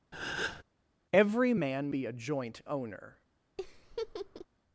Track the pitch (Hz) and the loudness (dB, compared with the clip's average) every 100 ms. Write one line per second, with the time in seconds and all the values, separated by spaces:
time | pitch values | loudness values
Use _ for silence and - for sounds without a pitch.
0 | _ - - - - - - _ _ _ | _ -10 -6 -4 -4 -6 -18 _ _ _
1 | _ 180 208 226 254 220 139 135 143 139 | _ 6 6 4 4 4 2 0 0 -2
2 | 117 120 117 143 120 - - 143 117 95 | -2 -6 -4 -4 -4 -10 -6 -4 -4 -8
3 | 107 - _ _ _ - 381 - - - | -14 -20 _ _ _ -12 -12 -16 -12 -8
4 | 453 - - 339 - _ _ | -8 -8 -12 -14 -20 _ _